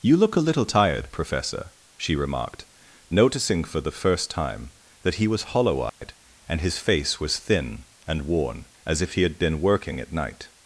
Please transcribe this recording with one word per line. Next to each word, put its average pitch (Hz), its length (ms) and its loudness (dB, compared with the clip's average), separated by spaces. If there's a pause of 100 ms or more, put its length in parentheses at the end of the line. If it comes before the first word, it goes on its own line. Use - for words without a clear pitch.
"You 143 140 8
look 214 180 4
a 185 40 6
little 151 260 2
tired, 87 460 2
Professor," - 600 -6 (240)
she - 200 0
remarked, 69 500 -4 (440)
noticing 101 540 4
for 78 180 -4
the 76 100 -4
first - 400 0
time 62 400 -6 (320)
that 90 120 0
he 107 120 0
was 110 160 0
hollow 101 380 0
eyed - 320 -8 (360)
and 80 120 0
his 87 180 -2
face 76 400 0
was 76 180 -4
thin 64 480 -2 (220)
and 78 160 -2
worn, 69 440 -2 (180)
as 78 160 0
if 90 120 -4
he - 100 2
had 80 140 0
been 78 240 0
working 90 380 0
at 58 120 -10
night. 76 380 -6 (160)